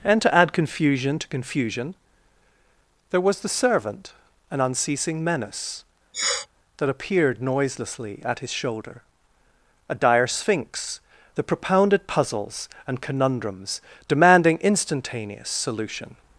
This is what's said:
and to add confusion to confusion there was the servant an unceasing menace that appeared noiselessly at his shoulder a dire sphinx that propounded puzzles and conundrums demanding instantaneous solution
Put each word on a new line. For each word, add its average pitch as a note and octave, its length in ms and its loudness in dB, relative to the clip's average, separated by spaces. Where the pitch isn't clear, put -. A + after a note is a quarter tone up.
and G#3+ 200 4
to - 100 6
add F3 180 6
confusion C#3+ 680 0
to - 80 -10
confusion B2+ 640 -4
there F3+ 100 2
was F#3+ 180 2
the G#3+ 100 -6
servant D#3+ 640 0
an C#3 120 -2
unceasing C#3+ 640 -2
menace D#3+ 600 -6
that C#3+ 120 0
appeared C3+ 520 0
noiselessly C3 840 -4
at B2 160 -4
his C3 120 -10
shoulder A2+ 500 -8
a A2+ 60 -4
dire B2 320 4
sphinx - 720 -4
that D3 80 -4
propounded F#3+ 640 2
puzzles A2+ 600 -2
and B2+ 140 -4
conundrums A#2 800 -2
demanding E3 520 6
instantaneous B2+ 880 -2
solution - 680 -8